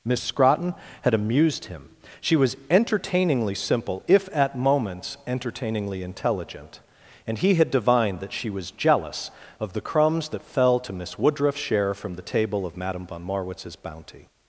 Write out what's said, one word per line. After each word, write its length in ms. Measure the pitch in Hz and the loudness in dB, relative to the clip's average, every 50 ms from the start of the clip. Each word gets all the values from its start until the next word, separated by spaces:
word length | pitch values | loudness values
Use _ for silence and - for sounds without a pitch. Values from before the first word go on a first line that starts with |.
| _ | _
Miss 180 | 113 127 120 | 0 -2 0
Scrotton 520 | - - - - 135 131 143 - 175 180 180 - - - - - | -2 -6 2 4 6 6 6 4 -2 -6 -6 -8 -14 -20 -20 -2
had 120 | - 131 110 | 0 2 2
amused 520 | 104 104 107 117 139 160 160 - - - | 2 2 2 4 4 4 2 0 -4 -10
him. 240 | - 90 73 67 - - _ - - - - | -12 -12 -14 -14 -20 -20 _ -20 -20 -20 -10
She 140 | - - 170 | 0 0 4
was 200 | 147 135 123 - - - - | 4 4 2 0 -6 -2 2
entertainingly 840 | 165 202 233 - 220 190 - - - 180 185 175 143 123 113 104 98 | 4 4 4 4 -2 -2 -2 0 0 2 2 2 2 2 0 0 -2
simple 480 | - - - 135 117 113 - - 95 - | -4 0 0 0 0 0 -4 -6 -4 4
if 220 | - 185 202 - - - | 4 4 4 4 0 0
at 240 | 147 139 139 - | 0 0 0 0
moments 600 | 123 127 135 143 139 113 98 90 90 - - - - - | 0 2 4 4 4 0 -2 -6 -8 -10 -12 -14 -12 -6
entertainingly 760 | 127 127 123 - 120 - - 127 110 113 107 101 101 98 95 92 | -6 -6 -4 -4 -6 -6 -4 -4 -2 -2 -2 -2 -2 -4 -4 -6
intelligent, 760 | 90 95 - - 123 107 92 85 - - 76 73 76 - - _ _ _ _ - - - - _ | -8 -8 -2 0 0 0 0 -4 -8 -12 -14 -14 -16 -20 -20 _ _ _ _ -20 -20 -20 -12 _
and 100 | - 113 | -6 -4
he 180 | 101 156 196 190 | 0 2 2 4
had 140 | 160 160 135 | 4 4 4
divined 500 | 135 127 101 120 123 120 113 104 92 85 | 2 2 4 4 4 4 4 2 -2 -4
that 100 | 95 98 | -8 -8
she 180 | - - - 113 | -8 -8 -6 -6
was 220 | 98 98 87 - | -6 -6 -8 -8
jealous 580 | - - - 160 147 107 80 76 - - - - - - - - - _ | -10 0 2 4 4 4 0 -6 -10 -10 -12 -12 -14 -20 -20 -20 -8 _
of 140 | 110 98 92 | -8 -4 -4
the 80 | 110 | -8
crumbs 480 | - - - 156 151 156 160 165 151 - | -8 -2 2 2 2 4 2 0 -4 -4
that 120 | - 98 | -8 -10
fell 380 | - - - 139 127 127 123 123 | -10 -4 0 2 4 4 2 2
to 140 | - - 98 | -2 -6 -8
Miss 240 | 90 90 - - | -8 -8 -10 -4
Woodruff's 420 | - 110 147 143 135 143 143 135 - | 0 0 0 2 2 -2 -2 -2 -2
share 340 | - - 113 104 101 98 98 | -2 0 0 2 2 0 -2
from 220 | - - 98 90 | -4 -6 -8 -8
the 60 | 87 | -8
table 440 | - - - 117 110 104 101 101 95 | -10 -4 -2 -2 0 0 -2 -4 -4
of 120 | 87 80 | -4 -6
Madame 280 | 90 92 95 90 92 92 | -6 -6 -6 -6 -6 -8
von 200 | 85 87 85 87 | -10 -10 -10 -6
Marwitz's 500 | 92 98 98 92 92 90 - - 87 85 | -4 -4 -4 -4 -6 -8 -10 -12 -14 -16
bounty. 540 | - - 82 78 82 80 - - 71 - _ _ _ _ | -12 -12 -12 -12 -12 -16 -18 -20 -20 -20 _ _ _ _